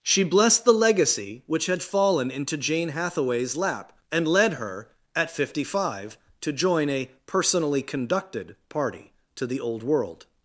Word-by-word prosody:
She 195 Hz, -, +5 dB
blessed 220 Hz, +6 st, +5 dB
the 240 Hz, -, +9 dB
legacy 185 Hz, -, +2 dB
which 160 Hz, 0 st, -1 dB
had 180 Hz, -1 st, -1 dB
fallen 185 Hz, -8 st, +1 dB
into 145 Hz, +3 st, -4 dB
Jane 160 Hz, +4 st, -1 dB
Hathaway's 130 Hz, -6 st, -2 dB
lap 190 Hz, +3 st, -3 dB, 0.2 s
and 165 Hz, 0 st, +1 dB
led 205 Hz, +6 st, +4 dB
her, 110 Hz, -4 st, -9 dB, 0.3 s
at 165 Hz, 0 st, +1 dB
fifty 145 Hz, -2 st, -3 dB
five, 110 Hz, -, -4 dB, 0.2 s
to 155 Hz, -, -3 dB
join 160 Hz, 0 st, +1 dB
a 135 Hz, -2 st, -3 dB, 0.2 s
"personally 165 Hz, -6 st, +1 dB
conducted" 150 Hz, +9 st, -5 dB
party -, -, -5 dB, 0.2 s
to 130 Hz, -, -5 dB
the 130 Hz, +2 st, -4 dB
Old 115 Hz, -1 st, -6 dB
World. 150 Hz, +6 st, -2 dB
160 Hz, 155 wpm, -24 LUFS, 130-185 Hz, 0.3 s, the